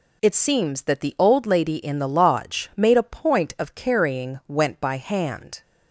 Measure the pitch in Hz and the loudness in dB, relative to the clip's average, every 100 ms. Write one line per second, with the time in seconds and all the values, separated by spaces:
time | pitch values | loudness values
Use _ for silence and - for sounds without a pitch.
0 | _ _ 214 - - 277 165 139 - 139 | _ _ 0 2 0 0 -2 -4 -2 -2
1 | 143 - 190 269 220 180 160 156 - 143 | -2 2 4 4 2 0 0 -4 -6 -4
2 | 139 151 175 123 - - - - 214 240 | -2 4 4 2 -4 -10 -8 0 4 4
3 | 226 - 320 247 151 - 156 - 254 240 | 2 -4 0 0 -2 -6 -10 -6 -2 0
4 | 160 131 127 135 - 143 147 95 135 135 | 0 -2 -8 -12 -6 -2 -2 -2 -6 -6
5 | - 202 156 107 - - _ _ _ | -6 -4 -4 -6 -14 -20 _ _ _